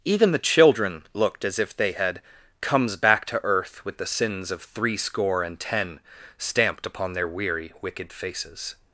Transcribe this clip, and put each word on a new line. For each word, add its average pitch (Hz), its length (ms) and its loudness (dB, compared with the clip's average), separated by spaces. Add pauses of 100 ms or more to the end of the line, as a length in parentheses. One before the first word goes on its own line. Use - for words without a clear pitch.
Even 202 280 4
the 147 80 0
children 110 640 6 (100)
looked 104 320 0
as 101 140 -2
if 104 160 -2
they 104 160 0
had 90 300 -4 (380)
comes 123 360 0
back 110 300 4
to 117 180 -4
Earth 95 420 -2
with 98 140 -8
the 90 80 -4
sins 95 460 -4
of 90 100 -6
threescore 101 800 -2
and 85 160 -8
ten 92 400 -6 (380)
stamped - 480 -2
upon 92 280 -6
their 87 140 -2
weary 85 440 -4 (100)
wicked 90 300 -8
faces. - 640 -10 (180)